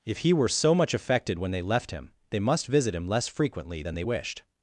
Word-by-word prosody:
If - - -6
he 170 +2 +4
were 150 -7 +3
so 155 +1 +5
much 170 -2 +3
affected 115 -7 0
when 95 +1 -4
they 90 -1 -3
left 110 +7 -1
him, - - -12 0.2
they 110 - -1
must 150 +10 +1
visit 130 -6 +2
him 85 +1 -6
less 115 +5 0
frequently 85 - -4
than 85 +2 -7
they 85 +1 -5
wished. - - -4
110 Hz, 245 wpm, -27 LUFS, 90-145 Hz, 0.2 s, so